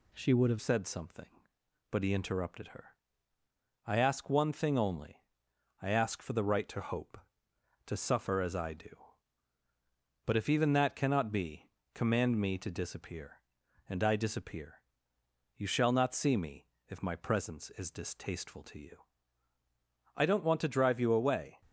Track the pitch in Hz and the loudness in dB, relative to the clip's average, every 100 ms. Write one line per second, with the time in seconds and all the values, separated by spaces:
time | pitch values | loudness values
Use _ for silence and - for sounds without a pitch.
0 | _ - - 123 123 110 - 117 95 92 | _ -4 4 6 4 2 0 0 0 -8
1 | 80 - - _ _ _ _ _ _ 104 | -10 -14 -18 _ _ _ _ _ _ -2
2 | 98 98 95 92 87 - - - - _ | 0 0 0 -4 -4 -8 -16 -18 -20 _
3 | _ _ _ _ _ _ _ _ - 110 | _ _ _ _ _ _ _ _ -2 2
4 | 131 135 - 143 151 147 151 135 104 82 | 2 0 0 2 2 0 0 2 2 -2
5 | 76 - _ _ _ _ _ _ 95 110 | -10 -20 _ _ _ _ _ _ 0 0
6 | 113 - - 117 101 104 - 98 - 85 | 0 -4 -4 0 2 0 0 -8 -6 -8
7 | - - _ _ _ _ _ _ - 107 | -8 -20 _ _ _ _ _ _ -8 -6
8 | - 120 - 95 90 90 82 78 - - | -2 -2 0 0 0 -2 -6 -8 -16 -20
9 | - _ _ _ _ _ _ _ _ _ | -20 _ _ _ _ _ _ _ _ _
10 | _ _ - 113 107 151 151 143 143 - | _ _ 0 0 2 2 4 4 2 0
11 | 135 139 113 104 85 76 _ _ _ - | 0 2 0 -2 -2 -8 _ _ _ -2
12 | 117 117 123 113 101 95 104 87 87 - | 2 4 2 2 0 -2 -4 -4 -6 -8
13 | - 82 71 - _ _ _ _ - 95 | -12 -12 -12 -18 _ _ _ _ -8 0
14 | 107 110 110 - - 82 76 - _ _ | 2 2 0 -4 -8 -10 -12 -18 _ _
15 | _ _ _ _ _ _ 101 - 123 127 | _ _ _ _ _ _ -4 2 4 4
16 | 127 - 147 117 80 69 _ _ _ 90 | 2 2 2 2 -2 -8 _ _ _ -6
17 | 95 85 - 107 90 78 - - 87 - | -4 -6 0 0 0 -12 -14 -10 -10 -8
18 | 82 - - 85 - - - 76 71 - | -10 -8 -6 -6 -8 -14 -16 -16 -16 -18
19 | _ _ _ _ _ _ _ _ _ _ | _ _ _ _ _ _ _ _ _ _
20 | _ - 156 202 160 160 151 131 131 123 | _ 0 2 2 2 2 2 4 4 4
21 | 120 113 131 113 71 - _ | 4 4 4 0 -4 -18 _